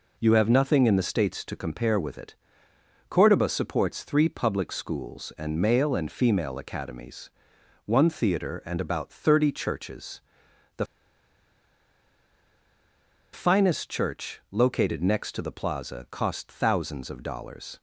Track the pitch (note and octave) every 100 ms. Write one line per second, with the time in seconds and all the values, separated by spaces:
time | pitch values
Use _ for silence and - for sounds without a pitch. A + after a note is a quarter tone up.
0 | _ _ A2+ A2 G#2+ B2 C#3 C#3+ B2 G2
1 | F2+ - G2+ - - - F2 - A#2 G#2+
2 | D2+ - - _ _ _ _ _ _ _
3 | _ - G#3 E3 G2+ - A2+ B2+ F#2+ -
4 | - C#3+ D#3+ - A#2+ G2 F2+ - - D2
5 | A#1+ A#1 - - D#2 D#2 G#2 A#2+ D3 A2+
6 | D#2 - B2 G2 D2 C2 - E2 C2 B1
7 | B1 - - _ _ _ _ _ - A#2
8 | E3 - A2 E2 C#2+ F2 - F2 E2 E2+
9 | D2 - - D3+ D3 - - D2 - B1+
10 | - - _ _ _ _ _ - G#2 _
11 | _ _ _ _ _ _ _ _ _ _
12 | _ _ _ _ _ _ _ _ _ _
13 | _ _ _ - F3+ G3 F#3+ D3+ - -
14 | F2+ C#2 - - _ G#2 B2+ B2 G2 D#2
15 | F#2 G#2+ - - D#2 - F#2 C#2+ C2 B1+
16 | - - G#2 - - - A#2+ G2 D#2+ C#2+
17 | C2 C2+ C#2+ B1 A1 G1+ - -